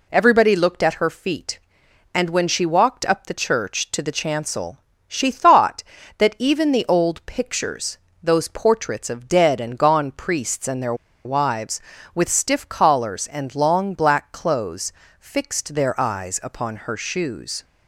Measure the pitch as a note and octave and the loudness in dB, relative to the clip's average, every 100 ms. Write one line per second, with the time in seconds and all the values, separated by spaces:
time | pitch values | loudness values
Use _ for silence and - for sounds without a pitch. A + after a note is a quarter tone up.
0 | _ E3+ A#3 A3 G#3+ F#3+ F3 - D#3+ - | _ 4 6 6 4 4 2 2 -2 0
1 | E3 - G3 C3+ - - _ _ _ _ | -4 -4 -8 -6 -8 -16 _ _ _ _
2 | _ F3+ F3 F3+ F3 - E3+ E3+ B3 _ | _ -4 0 0 0 -2 0 2 2 _
3 | - F#3+ - F3 - C3+ G2+ - - - | -4 -4 -4 -10 -2 -2 -2 -8 -6 -6
4 | D3+ - D#3+ D3+ D3+ A2 E2+ C#3 _ _ | -6 -6 -4 -4 -6 -8 -8 -12 _ _
5 | _ - C4 - E4+ C4+ G2+ - - - | _ -2 -2 4 6 6 4 -4 -20 -20
6 | - - G#3+ - B3+ D4 D4+ B3+ - F3 | -20 0 0 0 -2 2 2 0 2 2
7 | E3+ D#3+ - - B3 - - B1+ - - | 2 -2 -8 -6 -6 -6 -8 -8 -10 -12
8 | _ _ E3 E3 - - A3 A3 - G#2+ | _ _ 2 2 0 0 2 2 -2 -8
9 | - A#2+ B2+ F3+ E3 B2+ A#2 B2 D3 D#3 | -8 -10 2 4 6 4 -4 2 4 4
10 | C#3+ - - E3 A2+ - - B2+ B2 A#2+ | 0 -8 -4 -4 -4 -6 -6 -4 -4 -6
11 | _ _ A#2+ C#3 C#3+ A2 A2 - - - | _ _ -4 -2 0 -2 -6 -12 -12 -20
12 | - - F3 - - C#4 - - E3+ C#3 | -10 -4 0 -2 0 -2 -2 2 4 4
13 | A2+ F#2 - D3 C3+ C#3+ D3+ F3+ G3 F3+ | -2 -8 -10 -8 -8 0 2 2 -2 0
14 | D3+ D3 _ - F3 C#3 G2+ F2 - _ | 2 2 _ -6 -2 -2 -4 -8 -12 _
15 | _ _ - C#4+ C#4+ - - D3+ C3+ B2+ | _ _ -6 -6 -4 -10 -6 -2 -2 0
16 | B2+ G2 F#2 - F2 - A#2 G#2+ - A2 | -4 -4 -8 -8 -10 -8 -8 -8 -10 -8
17 | - F3+ D#3+ F#2 A1+ - _ _ | -6 -6 -6 -8 -10 -12 _ _